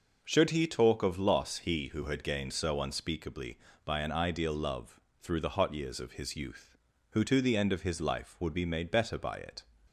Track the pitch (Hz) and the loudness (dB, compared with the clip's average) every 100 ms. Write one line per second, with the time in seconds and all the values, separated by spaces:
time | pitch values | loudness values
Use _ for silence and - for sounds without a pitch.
0 | _ _ - 151 160 165 160 - 113 110 | _ _ 2 4 4 4 0 6 6 6
1 | 98 90 98 78 - - - 80 67 76 | 0 2 4 4 2 -6 -2 -2 -2 -6
2 | 73 73 76 71 67 - 80 73 69 - | -4 -4 -2 -4 -4 -4 -2 0 -2 -4
3 | - 80 - - 62 - - - - 76 | -6 -6 -6 -8 -10 -12 -20 -14 -4 -2
4 | 76 76 87 82 80 76 76 64 58 - | 0 0 0 0 -2 0 -2 -4 -10 -20
5 | _ _ - 82 80 101 82 73 67 58 | _ _ -2 -2 0 0 0 0 -6 -8
6 | 62 - 69 - 65 - - _ _ _ | -10 -8 -8 -6 -8 -10 -20 _ _ _
7 | _ 110 104 131 127 107 101 92 92 82 | _ 0 4 4 4 2 2 2 0 0
8 | 76 60 57 - 87 82 87 80 85 113 | 0 -2 -6 -4 -2 0 0 -2 0 0
9 | 107 73 62 50 50 - - _ _ | 0 -4 -6 -8 -12 -16 -20 _ _